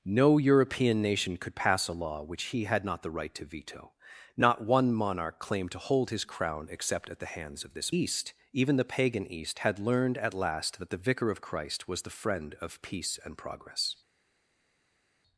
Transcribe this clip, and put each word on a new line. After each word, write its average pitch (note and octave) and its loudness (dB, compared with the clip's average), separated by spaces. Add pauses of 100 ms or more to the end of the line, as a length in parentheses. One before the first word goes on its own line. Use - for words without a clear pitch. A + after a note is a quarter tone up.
No C3+ 6
European C3 6
nation G2+ 2
could - -8
pass - 2
a F2 -4
law D#2 -4
which E2 -8
he A#2 -2
had G2+ 0
not F2+ -4
the E2+ -6
right D#2 -6
to - -12
veto; - -14 (420)
not A#2+ 4
one B2+ 4
monarch F2+ -2
claimed F#2+ -2
to - -10
hold C3 0
his A2 -4
crown D#2 -4
except F2 -4
at D#2+ -12
the D#2+ -10
hands D2 -10
of - -16
this - -4
East - -2 (180)
even C3+ 4
the B2+ 2
pagan A2+ 0
East E2 -10
had G2 2
learned B2 2
at G#2+ -2
last F2 -2
that F2+ -8
the F2+ -4
Vicar A#2+ 0
of F#2+ -4
Christ - -8
was F2+ -4
the - -12
Friend F2 -4
of - -12
Peace - -6
and D#2+ -12
Progress. - -8 (1400)